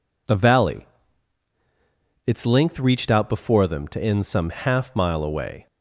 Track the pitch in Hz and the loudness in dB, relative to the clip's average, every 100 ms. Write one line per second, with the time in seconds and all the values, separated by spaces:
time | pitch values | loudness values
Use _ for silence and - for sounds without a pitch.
0 | _ _ - 101 120 127 92 50 - _ | _ _ -4 2 4 4 2 -4 -16 _
1 | _ _ _ _ _ _ _ _ _ _ | _ _ _ _ _ _ _ _ _ _
2 | _ _ - 107 120 123 165 - 131 127 | _ _ -4 -2 2 2 2 0 0 0
3 | - 107 110 110 - 110 92 76 71 - | 2 0 2 -6 2 2 2 -2 -8 -6
4 | 107 104 98 101 85 - 135 127 - - | -2 -2 0 -2 -4 -4 -4 -4 -4 -4
5 | 90 80 76 76 58 - _ _ | -2 -2 -4 -6 -8 -14 _ _